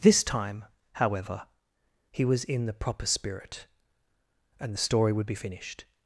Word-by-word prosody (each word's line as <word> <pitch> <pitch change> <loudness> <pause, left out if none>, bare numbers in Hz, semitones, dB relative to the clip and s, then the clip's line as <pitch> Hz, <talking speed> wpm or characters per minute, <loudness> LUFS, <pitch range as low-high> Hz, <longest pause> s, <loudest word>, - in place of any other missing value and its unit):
This 210 +2 +10
time, 100 +1 -4 0.3
however, 100 -4 -1 0.7
he 135 - +1
was 125 -1 +3
in 125 -4 -2
the 110 - -3
proper 105 - -5
spirit, - - -2 0.9
and 105 - -6
the 100 - -7
story 110 0 +4
would 105 0 -1
be 110 - -3
finished. 100 -3 -9
110 Hz, 150 wpm, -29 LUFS, 100-125 Hz, 0.9 s, This